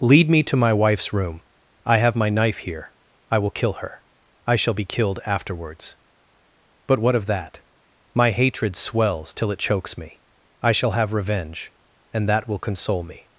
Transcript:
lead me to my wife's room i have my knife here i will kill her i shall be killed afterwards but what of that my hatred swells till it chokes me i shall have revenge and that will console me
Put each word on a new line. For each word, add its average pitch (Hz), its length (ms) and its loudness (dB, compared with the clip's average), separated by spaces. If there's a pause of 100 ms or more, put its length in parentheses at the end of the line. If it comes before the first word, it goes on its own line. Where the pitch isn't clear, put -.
lead 151 280 8
me 156 100 4
to 143 160 0
my 117 160 4
wife's 107 400 2
room 87 300 -2 (420)
i 117 140 4
have 117 160 2
my 113 120 0
knife 107 300 0
here 80 380 -12 (340)
i 113 80 0
will 101 140 0
kill 107 220 -2
her - 300 -12 (440)
i 120 80 2
shall 113 180 0
be 101 100 -4
killed 98 440 -2
afterwards 85 680 -6 (920)
but 135 100 4
what 117 160 2
of 104 140 0
that 95 340 -4 (540)
my 120 160 4
hatred 120 440 -2
swells 101 560 -2
till 104 200 -2
it 95 80 -6
chokes - 400 -2
me 80 200 -16 (420)
i 117 100 4
shall 117 200 0
have 104 200 0
revenge 95 600 -4 (400)
and 107 160 0
that 107 180 0
will 104 100 -4
console 95 460 -2
me - 240 -16 (100)